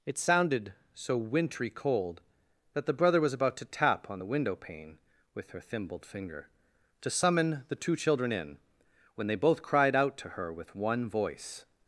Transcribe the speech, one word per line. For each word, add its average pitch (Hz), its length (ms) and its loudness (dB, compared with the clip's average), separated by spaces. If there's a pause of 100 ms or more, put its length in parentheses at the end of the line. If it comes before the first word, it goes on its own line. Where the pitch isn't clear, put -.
It 139 120 -6
sounded 147 560 2 (200)
so - 240 -2
wintry 120 520 -2
cold, 98 520 -2 (520)
that 147 120 -4
the 151 80 0
brother 170 280 6
was 147 120 2
about 131 240 2
to - 80 -10
tap - 440 2
on 98 100 -6
the 92 80 -8
window 113 300 0
pane 78 440 -14 (360)
with 104 160 -10
her 90 100 -12
thimbled 90 440 -8
finger, 87 440 -12 (520)
to 127 100 -4
summon 160 580 0
the 139 60 -4
two 165 220 -2
children 123 340 0
in, 76 280 -6 (560)
when 107 120 -4
they 107 80 0
both 151 280 2
cried 139 320 4
out 135 240 2
to 92 120 -12
her 85 220 -6
with 82 220 -12
one 113 340 -2
voice. 101 560 -4 (220)